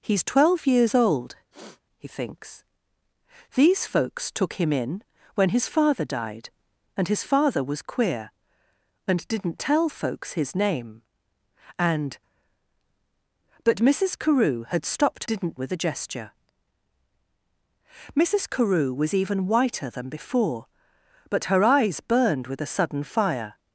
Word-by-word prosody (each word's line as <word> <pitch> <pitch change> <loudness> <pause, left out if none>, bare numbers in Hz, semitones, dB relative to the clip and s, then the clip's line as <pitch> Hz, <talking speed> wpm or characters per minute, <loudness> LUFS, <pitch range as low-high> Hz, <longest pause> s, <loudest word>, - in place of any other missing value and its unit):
He's 205 -5 +1
twelve 315 +5 +4
years 245 -3 +4
old, 180 - +2 0.6
he - - -13
thinks. - - -10 0.9
These 335 +9 +5
folks - - -1
took - - -2
him 165 -5 0
in 140 - -3 0.3
when 195 -3 +4
his 245 +5 +1
father 300 -3 +2
died, 115 -1 -6 0.5
and 185 - 0
his 210 0 0
father 275 - +2
was 145 +2 -5
queer, 145 - -2 0.8
and 180 -3 0
didn't 195 -7 -4
tell 310 +4 +2
folks 305 - -6
his 150 -3 -3
name, 125 - -2 0.7
and" 160 -5 0 1.5
But 230 -2 +3
Missus 285 +10 +3
Carew 225 - +2
had 175 - -1
stopped 290 - 0
didn't 185 - -4
with 130 +1 -7
a - - -1
gesture. 170 - -4 1.8
Missus 345 +7 +2
Carew 180 - +1
was 150 +3 -1
even 195 0 0
whiter 230 - +1
than 125 +2 -9
before, 155 - -2 0.6
but - - -1
her 190 +1 +3
eyes 225 - +4
burned 230 - +1
with 135 +3 -6
a 150 - -5
sudden 160 -6 -1
fire. 130 - -2
190 Hz, 130 wpm, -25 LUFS, -, 1.8 s, These